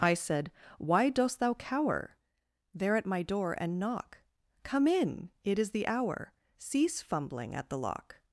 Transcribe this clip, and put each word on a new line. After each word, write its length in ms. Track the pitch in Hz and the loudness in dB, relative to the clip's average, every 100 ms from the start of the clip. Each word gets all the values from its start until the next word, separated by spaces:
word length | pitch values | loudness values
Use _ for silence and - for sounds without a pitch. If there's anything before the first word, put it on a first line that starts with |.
I 140 | 175 | 4
said, 360 | 170 - 151 147 - - - | 2 0 -2 -2 -12 -20 -8
Why 300 | 147 175 269 | 2 4 6
dost 300 | 262 254 - | 4 2 2
thou 140 | 240 | 0
cower 640 | 240 - 269 294 73 - _ _ _ _ _ _ | 0 -4 0 2 0 -4 _ _ _ _ _ _
There 220 | 165 190 | -4 0
at 100 | 214 | 0
my 160 | 185 185 | 0 -4
door 340 | 170 202 180 - | -2 -2 -2 -2
and 180 | 170 180 | -2 -2
knock? 400 | 208 247 - - _ _ _ _ | -2 -4 -8 -18 _ _ _ _
Come 240 | - 277 285 | -2 4 4
in! 420 | 370 214 - 175 _ | 4 2 -2 -12 _
It 160 | 202 202 | -2 0
is 120 | 214 | 0
the 160 | 214 - | -2 -2
hour! 460 | 233 233 - - _ _ _ | -2 -2 -4 -10 _ _ _
Cease 440 | - 269 330 - | -4 2 2 0
fumbling 520 | - 156 143 127 113 | -4 -4 -4 -6 -6
at 160 | - - | -8 -6
the 100 | 135 | -4
lock! 420 | 117 - _ - _ | -4 -4 _ -20 _